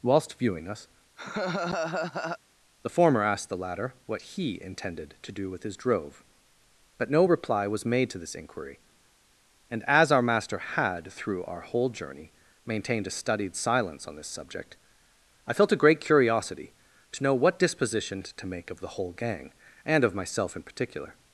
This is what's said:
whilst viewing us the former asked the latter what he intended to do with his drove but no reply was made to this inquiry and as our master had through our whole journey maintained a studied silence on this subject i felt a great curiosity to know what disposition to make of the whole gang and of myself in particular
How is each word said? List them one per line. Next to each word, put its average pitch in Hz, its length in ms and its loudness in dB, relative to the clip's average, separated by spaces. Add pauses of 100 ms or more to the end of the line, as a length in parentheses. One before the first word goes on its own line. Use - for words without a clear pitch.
whilst 135 360 4
viewing 87 280 -2
us 104 200 -10 (2000)
the - 80 -4
former 143 340 6
asked 104 240 0
the 92 80 -4
latter 92 380 -6 (100)
what 110 180 -4
he 135 380 -6
intended 85 640 -10
to - 100 -12
do 98 160 -6
with 92 140 -8
his 101 120 -6
drove 87 480 -2 (760)
but 123 120 -2
no 160 140 6
reply 120 460 2
was 104 180 -2
made 123 240 2
to - 80 -10
this 82 160 -12
inquiry 76 460 -14 (920)
and 113 160 -6
as 151 240 6
our 135 120 6
master 113 360 0
had 87 540 -4
through 92 320 -4
our 87 160 -10
whole 123 300 0
journey 76 420 -12 (340)
maintained 110 400 -2
a 92 40 -6
studied 104 440 -2
silence 107 540 -2
on 73 80 -14
this 76 100 -14
subject - 500 -12 (680)
i 120 60 -4
felt - 180 4
a - 100 2
great 156 200 8
curiosity 113 720 2 (400)
to - 100 -6
know 139 120 4
what 147 260 4
disposition 110 640 0
to - 220 -14
make 90 240 -8
of 92 100 -12
the - 180 -10
whole 90 140 -4
gang 87 400 -6 (340)
and 156 180 4
of 98 100 4
myself 92 440 -4
in 80 40 -10
particular - 520 -8 (200)